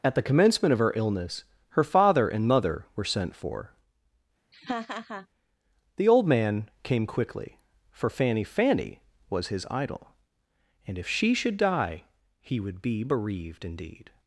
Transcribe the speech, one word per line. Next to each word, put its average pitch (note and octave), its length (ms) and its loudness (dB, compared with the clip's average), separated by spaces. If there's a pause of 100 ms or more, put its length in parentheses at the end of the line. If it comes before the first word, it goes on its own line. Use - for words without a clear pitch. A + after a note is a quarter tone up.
At C3+ 120 0
the B2+ 80 2
commencement F3 500 4
of A2 60 2
her A2+ 160 4
illness G2+ 480 -4 (260)
her D#3 140 2
father F#3 440 4
and G#2+ 200 0
mother A2+ 380 2 (100)
were G#2 100 -4
sent - 300 -4
for. G#1+ 380 -10 (2250)
The G3+ 120 2
old A3+ 200 6
man G#2+ 420 2 (140)
came A2+ 220 0
quickly, - 540 -6 (320)
for - 180 -4
Fanny A2+ 340 0
Fanny - 580 -2 (280)
was F#2 180 -2
his F#2+ 220 -6
idol, - 400 -8 (760)
and F#2+ 120 -8
if F2 100 -8
she A#3 260 0
should A#3 240 -2
die, D3 460 -2 (380)
he B2 180 -4
would F#2+ 220 -8
be A2+ 220 -4
bereaved G#2 600 -6
indeed. E2 460 -12 (160)